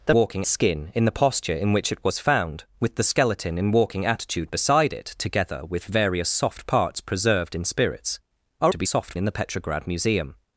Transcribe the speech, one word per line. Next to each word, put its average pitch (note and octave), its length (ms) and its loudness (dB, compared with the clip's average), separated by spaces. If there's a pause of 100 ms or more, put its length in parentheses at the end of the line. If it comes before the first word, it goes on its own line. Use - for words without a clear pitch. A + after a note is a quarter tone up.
The D#3 80 4
walking G2 340 2
skin E2 480 0
in A2+ 100 2
the A2+ 80 4
posture - 420 0
in G2+ 200 2
which G#2 180 0
it - 100 -6
was F#2+ 160 0
found, F2 460 0 (160)
with - 160 0
the A#2+ 60 0
skeleton G2 560 0
in G#2 140 2
walking G#2 340 2
attitude F2+ 440 -4
beside D3 440 2
it, - 240 -12
together D#2+ 500 -2
with F2 160 -4
various F#2 460 0
soft - 360 -2
parts G2+ 360 0
preserved F#2+ 520 0
in E2+ 80 -4
spirits, - 560 -2 (400)
are E3+ 160 4
to F#3+ 100 2
be F#3 80 0
soft - 360 -2
in F#2 60 0
the G#2 80 0
Petrograd D#2+ 560 -4
Museum. F2 480 0 (220)